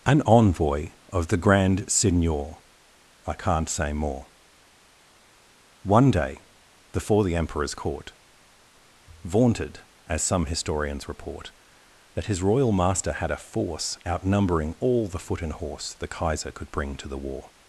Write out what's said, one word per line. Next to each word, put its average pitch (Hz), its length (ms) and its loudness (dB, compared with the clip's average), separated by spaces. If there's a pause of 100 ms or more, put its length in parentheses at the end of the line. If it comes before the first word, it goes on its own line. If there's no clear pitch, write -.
An 139 200 4
Envoy 90 680 4 (160)
of 87 180 0
the 104 100 2
Grand 95 500 4
Signor 82 760 0 (640)
(I 78 80 -6
can't 80 340 -2
say 76 240 -2
more) 71 380 -6 (1500)
One 117 280 6
day, 71 300 0 (520)
before 104 300 0
the 87 140 0
Emperor's 76 380 -2
court, - 400 -10 (1080)
Vaunted, 98 560 2 (280)
as 80 140 -2
some 90 240 0
historians 73 600 -4
report, - 460 -12 (600)
That 104 180 -4
his 90 100 -2
royal 113 300 2
master 90 400 2
had 78 180 -4
a 73 60 -2
force - 680 -6
Outnumbering 87 760 0
all 123 260 2
the 85 120 -8
foot - 240 -6
and 80 100 -6
horse 73 400 -10
The - 160 -10
Kaiser 78 420 -4
could - 220 -14
bring 71 240 -6
to 73 120 -14
the 69 100 -8
war. 67 320 -10 (180)